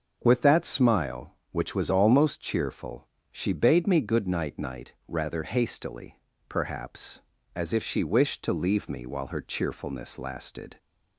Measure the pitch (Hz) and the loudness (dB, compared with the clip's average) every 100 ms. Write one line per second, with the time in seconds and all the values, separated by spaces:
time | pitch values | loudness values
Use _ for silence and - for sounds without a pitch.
0 | _ _ 120 123 143 165 - - 123 104 | _ _ 4 6 6 4 2 2 4 4
1 | 69 62 - _ _ 85 85 98 80 92 | 0 -6 -12 _ _ -2 -2 -2 0 4
2 | 104 135 151 - - 92 69 - 64 62 | 6 6 4 -2 -4 -2 -2 -6 -12 -12
3 | _ _ _ - - 82 120 165 175 175 | _ _ _ -6 -4 2 4 4 4 2
4 | 104 113 95 90 78 73 69 64 - _ | 2 0 2 -2 -2 -4 -6 -8 -14 _
5 | - 82 76 78 78 123 117 - - 58 | -6 -2 -2 -4 -2 -2 -2 -4 -8 -10
6 | - _ _ _ _ 92 73 73 60 - | -14 _ _ _ _ -4 -2 -6 -10 -12
7 | - - _ _ _ 92 85 110 - 110 | -14 -16 _ _ _ -6 -2 -2 0 -2
8 | 80 107 143 - - 85 87 104 - 67 | 2 2 2 -2 -4 0 0 0 -2 -8
9 | 62 69 67 82 - - 69 65 76 65 | -6 -6 -6 -8 -8 -2 -2 -2 -8 -8
10 | 58 - 65 64 - 58 52 - _ _ | -10 -10 -8 -8 -12 -12 -14 -16 _ _
11 | _ | _